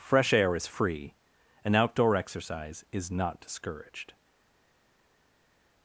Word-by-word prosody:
Fresh 135 -1 +4
air 90 -4 +5
is - - -4
free, 75 -3 -3 0.5
and 105 - +1
outdoor 115 -1 +5
exercise 80 -3 -8
is 95 -3 -5
not 90 -3 -3
discouraged. - - -10
90 Hz, 105 wpm, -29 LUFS, 80-110 Hz, 0.5 s, air